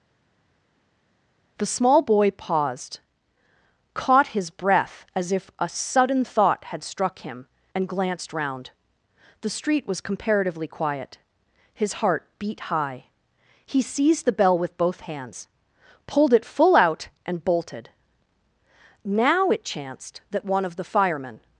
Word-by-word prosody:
The 205 Hz, -, -1 dB
small 260 Hz, -, +5 dB
boy 210 Hz, -2 st, +4 dB
paused, 150 Hz, -8 st, -3 dB, 1.0 s
caught 275 Hz, +2 st, +5 dB
his 195 Hz, -6 st, -4 dB
breath 190 Hz, +2 st, 0 dB
as 185 Hz, 0 st, -2 dB
if 190 Hz, -1 st, -3 dB
a 175 Hz, -, -1 dB
sudden 260 Hz, +7 st, +2 dB
thought 215 Hz, -3 st, +2 dB
had 165 Hz, -3 st, -10 dB
struck 190 Hz, +1 st, -4 dB
him, 125 Hz, +2 st, -12 dB, 0.3 s
and 190 Hz, 0 st, -2 dB
glanced 185 Hz, -4 st, -4 dB
round. 135 Hz, -5 st, -5 dB, 0.7 s
The 215 Hz, -, -3 dB
street 300 Hz, +6 st, -1 dB
was 190 Hz, -3 st, -4 dB
comparatively 195 Hz, -5 st, -1 dB
quiet; 145 Hz, -4 st, -5 dB, 0.5 s
his 210 Hz, +1 st, -4 dB
heart 180 Hz, -6 st, +1 dB
beat 205 Hz, -4 st, -5 dB
high; 140 Hz, -5 st, -3 dB, 0.6 s
he 270 Hz, -, +1 dB
seized 290 Hz, +5 st, +1 dB
the 245 Hz, -5 st, +1 dB
bell 185 Hz, -3 st, +6 dB
with 175 Hz, +1 st, -5 dB
both 175 Hz, +1 st, 0 dB
hands, 145 Hz, -6 st, -11 dB, 0.6 s
pulled 295 Hz, -2 st, +4 dB
it 230 Hz, -1 st, +7 dB
full 330 Hz, +8 st, +4 dB
out, 165 Hz, -, +4 dB
and 175 Hz, -2 st, -6 dB
bolted! 170 Hz, -2 st, -2 dB, 1.1 s
Now 280 Hz, -, +3 dB
it 440 Hz, 0 st, 0 dB
chanced 135 Hz, -4 st, -9 dB
that 200 Hz, -1 st, -4 dB
one 195 Hz, 0 st, 0 dB
of 180 Hz, -2 st, -7 dB
the 185 Hz, -, -6 dB
firemen 155 Hz, -, -1 dB
190 Hz, 135 wpm, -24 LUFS, 165-225 Hz, 1.1 s, it